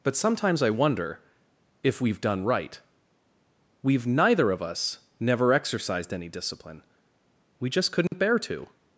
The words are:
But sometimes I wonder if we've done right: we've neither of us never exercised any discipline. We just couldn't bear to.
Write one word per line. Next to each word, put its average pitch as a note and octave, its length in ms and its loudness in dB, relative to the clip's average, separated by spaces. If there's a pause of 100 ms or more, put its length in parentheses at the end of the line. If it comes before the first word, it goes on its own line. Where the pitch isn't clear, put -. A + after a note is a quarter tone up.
But C#3 120 -2
sometimes G#3 460 2
I A#2+ 80 4
wonder A2 520 0 (640)
if C3 180 2
we've A2 200 0
done G2 220 0
right: G2+ 360 -2 (1040)
we've C3+ 240 2
neither D#3 440 4
of F#2 120 -2
us - 460 -8 (100)
never B2 340 2
exercised G2+ 600 -2
any F2 160 -8
discipline. E2 560 -12 (760)
We B2+ 100 -4
just F#3 220 -2
couldn't - 280 0
bear A3 200 2
to. C#2 300 -8 (280)